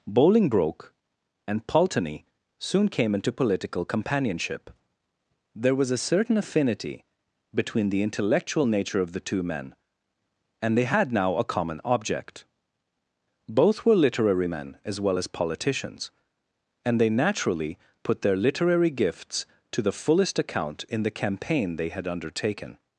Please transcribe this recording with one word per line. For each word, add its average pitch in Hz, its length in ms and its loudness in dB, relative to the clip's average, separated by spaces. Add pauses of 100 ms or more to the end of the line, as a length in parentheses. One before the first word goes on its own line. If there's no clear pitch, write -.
Bolingbroke 120 880 4 (520)
and 107 200 -4
Pulteney 92 580 0 (320)
soon 202 320 0
came 113 240 0
into 101 180 -2
political 95 540 -2
companionship. 110 840 -4 (840)
There 127 200 2
was 131 160 0
a 127 60 0
certain 214 400 0
affinity 120 680 -2 (480)
between 110 380 0
the 98 100 0
intellectual 120 640 0
nature 104 360 0
of 87 120 -2
the 90 80 -6
two 95 220 -4
men; 73 320 -8 (880)
and 110 140 2
they 123 100 2
had 170 260 0
now 95 240 2
a 113 80 0
common 82 400 -4
object. 107 600 -4 (1000)
Both 143 380 2
were 202 220 6
literary 98 420 2
men 71 380 -8
as 101 160 -6
well 98 180 0
as 92 100 -4
politicians, - 840 -4 (720)
and 117 160 2
they 113 100 4
naturally 110 680 0 (260)
put - 180 0
their 98 140 2
literary 170 540 2
gifts 120 560 -4 (260)
to - 100 -2
the 101 140 0
fullest 175 420 2
account 78 520 -4
in 110 140 -2
the 107 180 -4
campaign 101 560 -2
they 82 100 -2
had 85 180 -8
undertaken. 85 720 -6 (200)